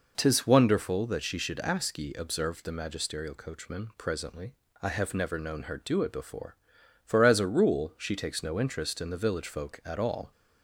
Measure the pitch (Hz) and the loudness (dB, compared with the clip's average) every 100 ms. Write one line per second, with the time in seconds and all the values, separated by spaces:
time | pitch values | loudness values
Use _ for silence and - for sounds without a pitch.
0 | _ - 139 123 - 131 117 101 - 92 | _ 2 4 4 8 8 8 4 2 -2
1 | 117 85 - 87 - 80 - 185 - - | 0 -2 -4 -6 -6 -4 -2 -2 -4 -6
2 | 73 - 82 - 80 82 - 82 80 78 | -8 -8 -6 -2 -2 -4 -8 -8 -8 -6
3 | - 78 78 69 - 80 - 90 113 - | -6 -6 -8 -10 -14 -14 -10 -10 -10 -8
4 | - 80 80 85 92 _ _ _ 98 104 | -4 -4 -6 -10 -14 _ _ _ -4 -2
5 | 98 95 85 82 80 78 64 71 - 196 | -2 -2 -2 -4 -6 -8 -8 -10 -2 -2
6 | - 65 - - - _ _ _ - _ | 0 -4 -10 -12 -12 _ _ _ -20 _
7 | - 110 120 107 92 135 202 73 78 _ | 0 6 8 8 4 4 4 4 -2 _
8 | - 101 80 - 80 87 131 - 78 - | -6 -4 -4 -4 -4 -2 -2 -2 -6 -6
9 | 85 87 107 90 - - 73 - - 90 | -6 -2 0 -2 -6 -8 -8 -10 -8 -2
10 | 113 - 110 _ _ _ | -2 -2 -10 _ _ _